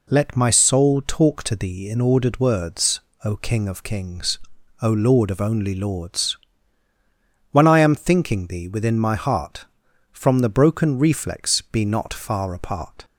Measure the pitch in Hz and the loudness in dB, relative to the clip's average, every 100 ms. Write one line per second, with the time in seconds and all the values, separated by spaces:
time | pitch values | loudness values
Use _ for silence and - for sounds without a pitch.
0 | _ 139 147 123 120 - - 135 143 139 | _ 0 0 0 2 2 4 4 2 2
1 | - - 156 - - 101 98 92 98 110 | -2 2 2 0 -8 -6 -6 -8 -6 -2
2 | 123 127 123 - 127 104 85 - - - | 2 2 0 0 0 0 -4 -4 -4 -4
3 | _ _ 107 104 - 113 101 92 - 104 | _ _ -6 -6 -4 -2 -4 -8 -8 -8
4 | 92 87 - - - - _ _ 113 110 | -8 -8 -6 -6 -10 -16 _ _ 0 2
5 | 113 131 101 95 101 113 98 92 101 92 | 4 4 2 -2 -2 -2 -2 -4 -4 -6
6 | 85 - - - _ _ _ _ _ _ | -6 -4 -4 -6 _ _ _ _ _ _
7 | _ _ _ _ _ 139 160 160 156 143 | _ _ _ _ _ 4 6 6 4 2
8 | - 180 - 104 87 87 87 107 113 113 | 2 0 0 -4 -4 -10 -8 -4 0 0
9 | 110 107 139 107 73 - - _ _ _ | 0 -2 -2 -4 -4 -16 -20 _ _ _
10 | _ - 139 131 120 117 151 - 156 127 | _ -2 2 2 2 4 4 4 -2 2
11 | 156 147 - 85 - - - 113 104 110 | 0 0 -6 -8 -4 -4 -2 -2 0 -2
12 | - - - 104 95 90 - 92 - - | -4 -12 -6 -4 -4 -6 -8 -8 -8 -16
13 | - | -20